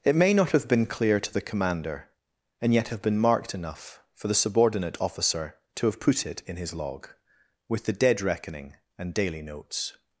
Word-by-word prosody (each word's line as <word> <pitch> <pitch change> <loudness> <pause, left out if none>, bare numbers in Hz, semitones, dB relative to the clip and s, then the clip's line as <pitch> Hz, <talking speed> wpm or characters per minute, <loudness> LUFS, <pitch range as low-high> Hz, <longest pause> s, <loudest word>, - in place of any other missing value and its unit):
It 140 - +4
may 180 +4 +6
not 190 -6 +4
have 150 -2 +3
been 115 -2 +3
clear 110 -3 +2
to - - -5
the 100 - -2
commander 90 -6 -4 0.5
and 115 0 +2
yet 115 0 +3
have 110 -3 -8
been 105 -1 +1
marked 115 0 +3
enough 85 -5 -10
for - - -7
the 105 - 0
subordinate 105 -5 +3
officer 80 -2 -1 0.2
to - - -2
have - - +1
put - - +2
it - - -8
in 90 -2 -9
his 85 -1 -6
log, 80 -2 -8 0.6
with 115 -1 -3
the 110 - 0
dead 115 +1 +3
reckoning 80 -6 -5 0.2
and 90 0 -8
daily 90 -7 -2
notes. 75 -1 -6
105 Hz, 195 wpm, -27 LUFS, 85-115 Hz, 0.6 s, may